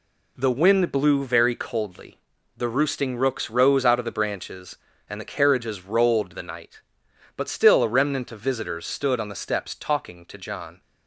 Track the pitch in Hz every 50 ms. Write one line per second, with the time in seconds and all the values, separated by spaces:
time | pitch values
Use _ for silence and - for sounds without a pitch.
0 | _ _ _ _ _ _ _ - 131 131 123 127 160 190 196 196 185 143 - 139
1 | 143 151 143 139 139 120 123 120 120 123 120 - - - - 113 107 98 90 -
2 | - - - _ _ _ _ _ _ _ _ 113 123 120 113 135 156 147 - -
3 | 143 131 123 120 131 135 127 - - - 110 120 131 139 139 135 120 123 120 120
4 | 113 117 101 110 107 104 101 92 - - 95 92 92 - - _ _ _ _ _
5 | _ _ 104 104 104 - - - 143 143 135 123 110 113 104 92 87 95 107 117
6 | 120 120 117 110 101 90 90 92 87 87 82 85 85 _ - - _ _ _ _
7 | _ _ _ _ - _ _ - - - - - 220 220 185 139 120 110 110 127
8 | 143 147 139 131 120 - 120 101 104 135 127 110 104 87 85 85 - - - -
9 | - 139 127 113 107 104 101 - - - 117 98 - - - _ - - 147 139
10 | - - 90 87 85 - - 98 - 107 101 92 85 82 87 92 _ _ _ _
11 | _